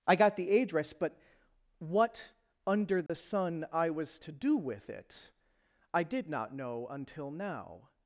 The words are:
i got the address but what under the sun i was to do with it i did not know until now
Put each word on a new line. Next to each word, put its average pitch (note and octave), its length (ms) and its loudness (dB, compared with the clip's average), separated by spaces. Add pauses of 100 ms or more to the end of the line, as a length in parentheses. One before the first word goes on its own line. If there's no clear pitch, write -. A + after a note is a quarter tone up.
i F3+ 80 8
got G3+ 200 6
the G3 260 4
address D#3+ 320 0
but - 260 -4 (600)
what G3 520 0 (340)
under G3 360 2
the E3 140 -4
sun E3+ 560 -2
i E3 180 2
was D#3 300 -4
to - 140 -14
do B3+ 260 2
with B2 340 -6
it - 420 -16 (640)
i F3 100 2
did F3+ 260 -4
not C3 240 -4
know B2 360 -6
until C#3 420 -10
now C3 580 -10 (160)